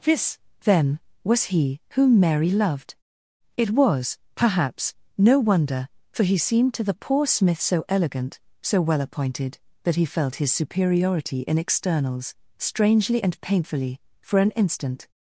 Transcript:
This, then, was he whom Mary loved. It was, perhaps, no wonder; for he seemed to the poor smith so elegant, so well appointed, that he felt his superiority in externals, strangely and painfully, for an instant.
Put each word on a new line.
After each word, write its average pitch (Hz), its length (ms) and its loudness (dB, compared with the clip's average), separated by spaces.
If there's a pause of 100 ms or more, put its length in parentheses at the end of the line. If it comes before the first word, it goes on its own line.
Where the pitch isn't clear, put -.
This, - 360 -2 (240)
then, 151 360 2 (240)
was 233 220 0
he 147 340 -2 (120)
whom 262 280 4
Mary 160 300 2
loved. 185 460 -2 (600)
It 226 140 -2
was, 208 480 2 (180)
perhaps, 180 580 0 (240)
no 240 220 6
wonder; 151 500 0 (240)
for 220 100 -2
he 185 140 2
seemed 233 380 0
to 226 80 -6
the 190 100 -2
poor 277 320 -2
smith 180 360 0
so - 280 -2
elegant, 156 500 -2 (220)
so 190 200 0
well 156 200 0
appointed, 135 580 -6 (260)
that 165 100 0
he 170 100 2
felt 143 300 -4
his 143 180 -4
superiority 180 880 -2
in 156 160 -2
externals, 143 760 -4 (240)
strangely 220 680 0
and 175 160 -2
painfully, 143 600 -4 (220)
for - 180 0
an 196 120 2
instant. 143 560 -4 (160)